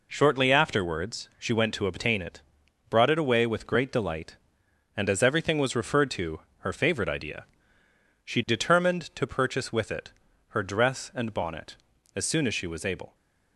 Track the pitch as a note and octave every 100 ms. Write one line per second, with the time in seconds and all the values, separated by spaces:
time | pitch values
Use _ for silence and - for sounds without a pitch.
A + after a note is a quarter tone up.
0 | _ - C#3+ C3 C3 C#3 D#3 A2 F2 D#2+
1 | G2+ - - _ - A2+ A2 - G2 E2+
2 | A#2+ G#2+ E2+ - _ _ _ _ _ A2+
3 | B2+ D#3 C#3 A#2 A#2 G#2+ - A2+ C3 B2+
4 | F#2+ D#2+ - - _ _ _ _ _ -
5 | G2+ G2 B2 D#3+ D#3+ D#3 C3+ B2 - D3
6 | C#3 - E2+ D#2 _ _ G2 - C#3+ E3+
7 | E2+ D2 D2 - - _ _ _ _ _
8 | _ _ - C3 A#2 A2+ - F3 F3+ F3+
9 | - - C3+ - B2+ C3+ - A2+ G2+ E2+
10 | - _ _ _ _ A2+ F#2+ G2+ B2 C3
11 | - - A2+ G#2 E2+ D#2 - - _ _
12 | _ - - D#3+ B2+ - F2 E2 G2+ F2
13 | - _ _ _ _